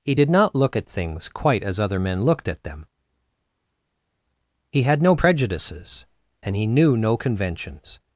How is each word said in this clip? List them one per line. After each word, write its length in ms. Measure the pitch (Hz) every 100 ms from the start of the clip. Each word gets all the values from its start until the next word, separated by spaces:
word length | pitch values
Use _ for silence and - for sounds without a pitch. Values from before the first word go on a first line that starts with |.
He 140 | -
did 160 | 135 147
not 260 | 180 214
look 220 | 135 135 110
at 100 | -
things 400 | - 85 82 -
quite 360 | - 151 113
as 160 | 98 95
other 200 | 104 95
men 240 | 92 92
looked 240 | 123 160 -
at 160 | -
them. 220 | - 76 78 _ _ _ _ _ _ _ _ _ _ _ _ _ _ _ _ _ _
He 120 | 139
had 180 | 127 147
no 140 | 180
prejudices 920 | 175 170 165 120 87 - 78 - - - _ _ _
and 120 | 101 98
he 100 | 110
knew 300 | 127 160 117
no 200 | 110 117
conventions. 840 | 135 104 95 82 - 73 - - _